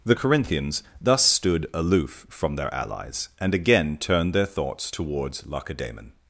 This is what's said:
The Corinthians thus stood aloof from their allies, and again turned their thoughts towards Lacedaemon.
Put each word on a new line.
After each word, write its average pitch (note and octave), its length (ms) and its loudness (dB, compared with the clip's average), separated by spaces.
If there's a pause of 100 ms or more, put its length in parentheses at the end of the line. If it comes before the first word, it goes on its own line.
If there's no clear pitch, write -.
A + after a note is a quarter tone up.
The A#2 120 4
Corinthians F2+ 680 0 (200)
thus C3 240 4
stood E2+ 480 2
aloof E2+ 560 0
from D2 260 -4
their C#2+ 180 -4
allies, G#1+ 540 -8 (100)
and F#2+ 160 0
again F2 440 2
turned F2 360 2
their G2 120 2
thoughts - 460 -6
towards C#2+ 580 -6
Lacedaemon. A#1+ 680 -8 (180)